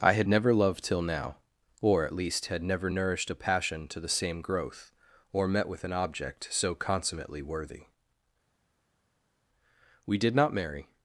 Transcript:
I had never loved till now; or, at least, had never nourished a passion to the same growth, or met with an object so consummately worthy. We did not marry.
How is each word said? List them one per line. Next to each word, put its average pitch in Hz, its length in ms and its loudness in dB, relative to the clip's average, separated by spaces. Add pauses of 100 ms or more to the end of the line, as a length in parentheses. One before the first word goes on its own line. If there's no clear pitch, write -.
I 92 100 8
had 104 140 2
never 107 300 6
loved 98 300 2
till 90 160 0
now; 82 380 -4 (420)
or, 95 240 4
at 76 100 -6
least, 90 320 -4
had 85 160 -4
never 92 280 -2
nourished 92 420 -2
a 87 60 -4
passion 87 520 -2
to - 120 -10
the 82 100 -8
same 85 320 -2
growth, 85 500 -4 (400)
or 98 160 2
met 95 220 2
with 90 160 -8
an 90 80 -4
object 85 580 -4
so 90 240 0
consummately 80 680 -4
worthy. 76 420 -8 (2250)
We 101 100 2
did 117 160 4
not 143 200 4
marry. 76 340 -4 (160)